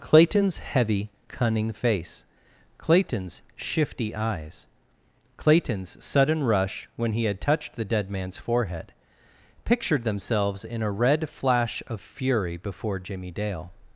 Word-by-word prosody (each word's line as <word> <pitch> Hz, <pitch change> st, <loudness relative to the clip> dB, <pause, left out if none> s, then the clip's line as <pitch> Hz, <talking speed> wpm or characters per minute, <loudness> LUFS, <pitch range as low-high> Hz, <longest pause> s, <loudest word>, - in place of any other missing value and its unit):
Clayton's 180 Hz, +4 st, +6 dB
heavy, 110 Hz, -6 st, 0 dB, 0.2 s
cunning 110 Hz, -2 st, 0 dB
face, 105 Hz, -6 st, -1 dB, 0.5 s
Clayton's 160 Hz, -, +2 dB
shifty 125 Hz, -8 st, -1 dB
eyes, 105 Hz, -8 st, -4 dB, 0.7 s
Clayton's 120 Hz, -, +2 dB
sudden 145 Hz, +2 st, +4 dB
rush 95 Hz, -6 st, 0 dB
when 115 Hz, -1 st, -1 dB
he 115 Hz, +2 st, 0 dB
had 100 Hz, -4 st, -1 dB
touched 150 Hz, +5 st, 0 dB
the 115 Hz, -, -3 dB
dead 105 Hz, -2 st, -1 dB
man's 95 Hz, -1 st, -5 dB
forehead, 115 Hz, -9 st, -2 dB, 0.7 s
pictured 220 Hz, -, +2 dB
themselves 100 Hz, -2 st, 0 dB
in 115 Hz, -1 st, -5 dB
a 105 Hz, -1 st, 0 dB
red 135 Hz, +9 st, +2 dB
flash 120 Hz, -3 st, +1 dB
of 115 Hz, -4 st, -6 dB
fury 110 Hz, -10 st, -1 dB
before 100 Hz, +2 st, -5 dB
Jimmie 90 Hz, -1 st, -8 dB
Dale. 90 Hz, -3 st, -5 dB
110 Hz, 125 wpm, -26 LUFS, 100-130 Hz, 0.7 s, Clayton's